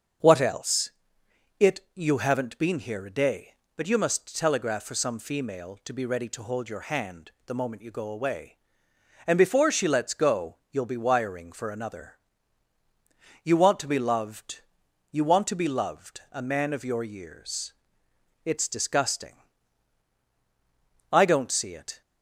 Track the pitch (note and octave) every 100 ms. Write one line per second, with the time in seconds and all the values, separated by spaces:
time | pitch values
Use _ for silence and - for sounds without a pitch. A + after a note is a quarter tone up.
0 | _ _ D#3+ D#3 B2 - - - - _
1 | _ _ _ _ _ _ G3 F#3+ _ -
2 | D#3 C3+ B2 C3 B2 - E3 E3+ A2+ G#2
3 | G2 G#2 C#3 F#2+ - _ _ - D#3+ A3+
4 | D#3 - - - D#3+ C3+ A2+ G#2+ - C3+
5 | B2+ A2+ - C#3+ A#2+ F#2+ F2 G2 - B2+
6 | B2+ B2 A#2 - G#2+ B2+ A2+ G#2 - D3
7 | G2 F2 D#2 _ - B2 B2+ G#2+ A2+ A2+
8 | G#2+ G#2+ C3+ F#2+ D#2 _ _ _ _ _
9 | _ _ - F3 F#3 C4 D#4 - F3 C3+
10 | - - D3+ G#2 E2 - _ C3+ A#2+ B2
11 | A2+ B2+ G#2+ F2+ E2+ - A2 G#2 A2+ E2+
12 | C#2+ _ _ _ _ _ _ _ _ _
13 | _ _ - - D#3 E3 F#3+ G3+ C#3 C#3
14 | A#2+ A#2 G#2+ G#2+ - - _ _ _ _
15 | _ D3 D3+ F3+ G#3 F3+ E3 B2+ A#2 D2+
16 | - - _ C#3 B2 C#3 D3 C#3 B2+ A#2
17 | A#2 G2+ E2+ - - - - _ _ _
18 | _ _ _ _ E3 D3+ - A2+ - C#3+
19 | B2+ - C2+ _ _ _ _ _ _ _
20 | _ _ _ _ _ _ _ _ _ _
21 | _ D#3+ F#3+ D3 A#2+ - G2 E2 - -
22 | _ _